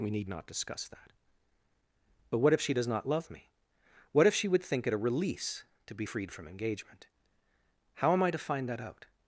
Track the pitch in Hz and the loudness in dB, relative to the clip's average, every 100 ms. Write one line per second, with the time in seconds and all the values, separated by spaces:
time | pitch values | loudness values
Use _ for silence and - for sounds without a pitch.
0 | 107 104 95 85 - - - - - - | -2 -2 -4 -8 -8 -8 -6 -8 -10 -16
1 | - _ _ _ _ _ _ _ _ _ | -20 _ _ _ _ _ _ _ _ _
2 | _ _ _ 117 143 151 - 123 120 110 | _ _ _ 4 6 6 2 0 2 -2
3 | 120 156 - - - _ _ _ _ - | 0 -2 -2 -18 -18 _ _ _ _ -20
4 | - 143 190 - 202 180 - 131 120 107 | 0 6 6 6 2 2 2 -2 0 0
5 | 117 127 185 - - - - _ - 107 | 0 0 -2 -4 -8 -10 -16 _ -16 -8
6 | 107 110 95 - 80 95 110 104 - - | -6 -4 -6 -8 -14 -6 -4 -4 -8 -20
7 | - _ _ _ _ _ _ _ _ - | -20 _ _ _ _ _ _ _ _ -2
8 | 139 185 185 165 - 139 127 117 113 - | 2 4 2 -2 -4 -4 -4 -6 -10 -14
9 | - _ | -20 _